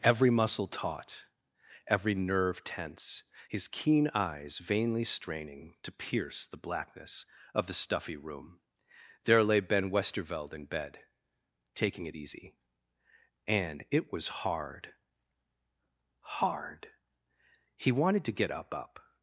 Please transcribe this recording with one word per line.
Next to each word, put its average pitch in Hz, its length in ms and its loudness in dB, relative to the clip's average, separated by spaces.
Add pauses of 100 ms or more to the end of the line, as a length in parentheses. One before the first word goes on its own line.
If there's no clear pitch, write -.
Every 120 280 8
muscle 113 340 4
taut, - 600 -6 (600)
every 104 300 2
nerve 92 480 2
tense, - 580 -8 (280)
his - 180 -4
keen 151 480 4
eyes 76 440 -2
vainly 113 440 0
straining 78 800 -6
to - 80 -8
pierce - 560 -2
the - 100 -14
blackness 82 720 -8 (260)
of 90 140 0
the 92 60 -6
stuffy - 440 -4
room 73 440 -12 (640)
there 113 180 8
lay 107 180 6
Ben 95 300 2
Westerveld 85 640 -2
in 73 100 -10
bed, 71 360 -6 (760)
taking 98 320 -2
it 78 80 -8
easy. - 420 -12 (920)
And 87 440 0
it 156 200 0
was 82 180 -4
hard. 78 680 -6 (1300)
Hard. - 680 -4 (880)
He 131 160 0
wanted 175 320 2
to 107 80 0
get 95 200 -2
up 80 200 -8
up. - 280 -10 (220)